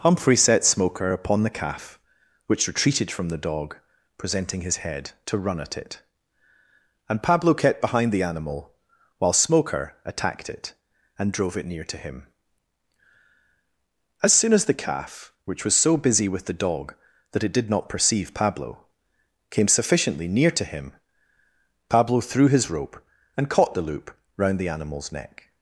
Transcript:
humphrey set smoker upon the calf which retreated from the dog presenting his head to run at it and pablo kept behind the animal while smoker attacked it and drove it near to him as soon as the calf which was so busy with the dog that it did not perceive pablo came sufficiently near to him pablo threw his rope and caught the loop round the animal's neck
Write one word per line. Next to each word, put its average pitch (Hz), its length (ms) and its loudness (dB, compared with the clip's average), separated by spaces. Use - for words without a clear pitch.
humphrey 165 340 4
set 113 300 4
smoker 92 480 0
upon 104 300 0
the 110 80 0
calf - 500 -10
which - 220 0
retreated - 420 0
from 87 180 -6
the 82 160 -6
dog 78 320 -4
presenting 92 460 -4
his 87 160 -4
head 71 320 -8
to - 100 -2
run 95 240 -2
at - 160 -10
it - 240 -12
and 110 120 0
pablo 170 300 4
kept 139 300 2
behind 117 280 2
the 98 120 2
animal 78 500 -6
while 90 160 2
smoker 151 640 0
attacked - 420 -6
it - 240 -14
and 101 160 -2
drove 95 240 -2
it 73 80 -6
near 82 180 -8
to - 140 -12
him 69 300 -12
as 220 80 4
soon 226 220 4
as 202 100 4
the - 160 0
calf - 540 -8
which - 220 -6
was 101 100 2
so 165 220 4
busy 110 320 2
with 92 160 -4
the 90 80 -4
dog 82 400 -4
that 113 120 0
it 101 80 0
did 120 160 0
not 104 220 0
perceive 98 420 0
pablo 73 540 -4
came 107 180 2
sufficiently 90 600 0
near 127 220 4
to 131 140 -4
him 71 300 -10
pablo 117 320 4
threw 139 260 4
his 131 220 2
rope 76 320 -8
and 143 140 -2
caught - 240 4
the 92 80 0
loop 76 340 -8
round 98 240 0
the 92 80 -2
animal's 76 440 -8
neck - 380 -14